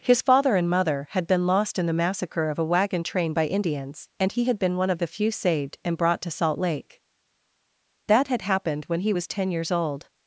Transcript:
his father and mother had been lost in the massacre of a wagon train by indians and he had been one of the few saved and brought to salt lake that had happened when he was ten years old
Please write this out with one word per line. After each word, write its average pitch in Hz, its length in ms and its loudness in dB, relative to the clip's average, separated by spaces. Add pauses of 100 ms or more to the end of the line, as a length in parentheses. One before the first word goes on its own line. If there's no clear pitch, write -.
his 247 200 4
father 262 320 4
and 175 120 2
mother 160 440 0
had 180 160 -2
been 180 180 2
lost 190 320 0
in 175 80 0
the 165 80 0
massacre 170 560 -2
of 147 80 -4
a 160 80 0
wagon 175 380 0
train 165 320 -2
by 160 120 2
indians 151 640 -4 (100)
and 190 140 0
he 240 120 -2
had 233 140 0
been 180 200 0
one 185 100 0
of 180 100 0
the 170 80 -2
few - 240 -2
saved 156 540 -2
and 170 140 -2
brought 170 240 0
to 175 80 -6
salt 160 280 -2
lake 165 440 -4 (1040)
that 240 200 4
had 233 140 -2
happened 180 440 -2
when 170 140 -2
he 208 120 0
was 180 160 0
ten 190 240 -2
years 165 220 -2
old 156 360 -2 (200)